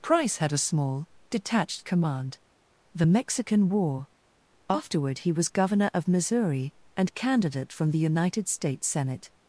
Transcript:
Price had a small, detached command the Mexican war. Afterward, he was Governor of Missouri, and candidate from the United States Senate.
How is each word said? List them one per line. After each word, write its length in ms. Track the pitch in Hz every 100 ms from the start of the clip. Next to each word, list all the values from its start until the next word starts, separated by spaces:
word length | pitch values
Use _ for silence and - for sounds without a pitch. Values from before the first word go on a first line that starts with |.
Price 360 | - 339 262 -
had 140 | 151
a 60 | 147
small, 500 | - 156 139 135 160 - _
detached 560 | 233 - 226 160 -
command 540 | - 180 165 131 131 - _ _ _ _ _
the 120 | 165
Mexican 640 | 165 202 - - 233 208 190
war. 400 | 208 165 135 135 _ _ _ _ _ -
Afterward, 520 | 196 - 160 139 131
he 100 | 175
was 160 | 160 170
Governor 420 | - 190 202 202
of 140 | 180 165
Missouri, 680 | 180 165 240 196 135 135 - -
and 180 | - 185
candidate 580 | - 254 254 180 135 135
from 180 | - 156
the 80 | 156
United 500 | 160 160 175 220 190
States 400 | - 151 131 -
Senate. 440 | 151 131 131 - _